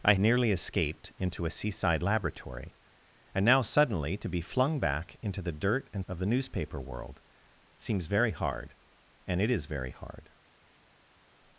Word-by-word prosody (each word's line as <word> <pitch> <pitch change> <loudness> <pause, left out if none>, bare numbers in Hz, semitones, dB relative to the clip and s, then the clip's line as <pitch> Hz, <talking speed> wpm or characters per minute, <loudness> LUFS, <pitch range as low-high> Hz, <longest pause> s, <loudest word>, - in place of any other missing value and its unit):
I 105 -1 +7
nearly 115 +3 +4
escaped 95 -4 +1
into 90 -2 -2
a - - -1
seaside 85 -2 +1
laboratory, 100 +4 -3 0.6
and 95 - +1
now 130 +4 +7
suddenly 105 - +3
to - - -6
be 90 - -2
flung 130 - 0
back 75 - -2
into 100 -3 -4
the 85 -2 -4
dirt 100 - -1
and 95 -3 -4
of 90 -2 -7
the 95 - -2
newspaper 125 - -1
world 65 -2 -10 0.6
seems 95 -7 -2
very - - +3
hard, - - -4 0.5
and 90 0 0
it 110 +4 +2
is 95 - +1
very 70 -4 -5
hard. - - -15
95 Hz, 155 wpm, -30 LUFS, 85-110 Hz, 0.6 s, I